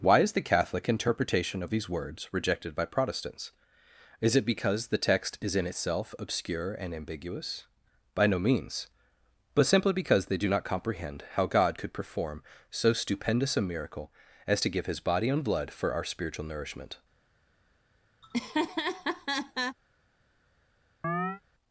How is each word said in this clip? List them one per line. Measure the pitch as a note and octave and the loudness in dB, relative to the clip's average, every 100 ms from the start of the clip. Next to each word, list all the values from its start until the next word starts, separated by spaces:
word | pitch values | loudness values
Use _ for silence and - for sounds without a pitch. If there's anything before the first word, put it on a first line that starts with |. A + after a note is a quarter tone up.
Why | F#2 A2 | 8 8
is | G#3 | 6
the | G3+ | 0
Catholic | - F2 - F#2 - | 2 2 4 0 0
interpretation | A2+ - - - F#2+ E2+ F#2+ | 0 0 0 2 0 0 -4
of | F2+ | -2
these | G#2+ F2+ | -4 -2
words | E2+ C#2+ D#2+ - | -4 -4 -10 -6
rejected | F#2 E2 F2 - | -2 0 -2 -2
by | D2+ | -4
Protestants? | E2+ - B2+ - - - - _ _ _ _ - - - | -2 0 0 -4 -8 -10 -16 _ _ _ _ -20 -20 0
Is | A#2 | 4
it | A2+ G#2 | 4 2
because | A2 G#2+ G#2 - | 0 0 0 0
the | G#2+ | 0
text | - F#2+ - - | 4 2 2 -6
is | G#2+ | -2
in | F#2+ F2 | 0 0
itself | - F2+ E2+ A#2 - | -4 -2 -2 -4 -10
obscure | - - - E2 F2+ | -8 -6 -4 -4 -4
and | G#2+ F2+ | -4 -6
ambiguous? | D#2+ D#2 D#2 F2 A#2 - - - _ _ _ _ | -6 -8 -8 -6 -6 -8 -12 -16 _ _ _ _
By | - | 4
no | G#2 F#2 | 4 6
means; | G2 A#2 A1+ - - _ _ _ _ _ _ | 4 2 0 -10 -12 _ _ _ _ _ _
but | - C3+ | 2 6
simply | G3 G3 | 4 4
because | F3+ - G#2 | -2 4 4
they | - F#2 | 4 0
do | F#2+ | 2
not | G2 | 2
comprehend | - F#2 - G2 E2 C#2+ - | 0 -4 -2 -4 -8 -10 -6
how | - | -2
God | F#2+ A2 F2+ E2 | 2 4 4 0
could | F2 | -8
perform | - - - D#2+ D2+ - - _ | -8 -8 -4 -6 -8 -16 -20 _
so | - A#2 | 2 2
stupendous | A#2 - G2+ - A#2+ C3+ C3+ | 2 -2 -2 0 0 2 0
a | |
miracle | F#2+ E2 D2 - D2+ _ - - - | -2 -4 -6 -10 -12 _ -20 -12 -2
as | G2+ | 0
to | G2 | 0
give | F2+ | -2
His | F2 D#2+ | -2 -4
body | - F2+ A#2 | 0 0 2
and | C#3+ | 0
blood | B2+ E2+ D2 | 0 -2 -2
for | - F2 | -4 -2
our | C#2 | -2
spiritual | D#2+ - E2 - | -4 -6 -6 -6
nourishment. | D#2 D2+ C#2 - - - _ _ _ _ _ _ _ _ _ _ _ _ - A#3+ - D#4 E4 - D#4 F#4 - E4+ - C#4 D4 - B3+ - _ _ _ _ _ _ _ _ _ _ _ _ E4 E4+ - G4 _ _ _ | -8 -8 -8 -12 -14 -16 _ _ _ _ _ _ _ _ _ _ _ _ -6 -6 -2 -4 -2 -4 -6 -4 -6 -6 -4 -4 -4 -6 -6 -6 _ _ _ _ _ _ _ _ _ _ _ _ -4 -2 -4 -6 _ _ _